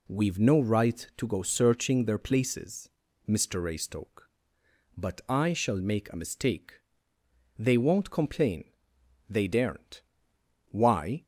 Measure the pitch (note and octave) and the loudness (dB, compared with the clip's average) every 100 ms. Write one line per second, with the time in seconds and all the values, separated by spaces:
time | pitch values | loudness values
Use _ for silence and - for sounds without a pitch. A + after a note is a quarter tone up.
0 | - G2 G#2 F2+ A2+ D#3 A#2 A2+ A#2 A#2 | -10 -2 -2 4 4 4 4 2 2 -2
1 | - - A2+ G2+ - - A#2+ A#2+ - B2+ | -12 -10 -4 -4 -4 4 4 4 0 0
2 | A2 G#2+ - C3 C3 - - - - _ | 0 -2 0 0 0 -8 -10 -16 -18 _
3 | _ _ - G#2 - F#2+ E2+ D#2+ - - | _ _ -2 0 0 -2 -4 -6 -8 -10
4 | - - _ _ _ _ _ _ _ - | -12 -20 _ _ _ _ _ _ _ -8
5 | F#2 - - C3+ E3 E3 - G2+ F#2+ G#2+ | -8 -8 -4 0 0 -2 -2 -2 0 -2
6 | - E2+ E2 - C3 E2 - - _ _ | -4 -10 -10 -2 -2 -2 -10 -20 _ _
7 | _ _ _ _ _ - A#2 A#2+ C3 F#3+ | _ _ _ _ _ -4 2 4 4 2
8 | F#3+ - D3+ - C#3 E2 - _ _ _ | 0 -2 -2 0 -2 -2 -12 _ _ _
9 | _ _ _ G#2 G2 A2+ B2 - _ - | _ _ _ -2 2 2 0 -4 _ -20
10 | _ _ _ _ _ _ _ G2+ A#2 F#2+ | _ _ _ _ _ _ _ 2 4 4
11 | D#2 D3 | -2 -8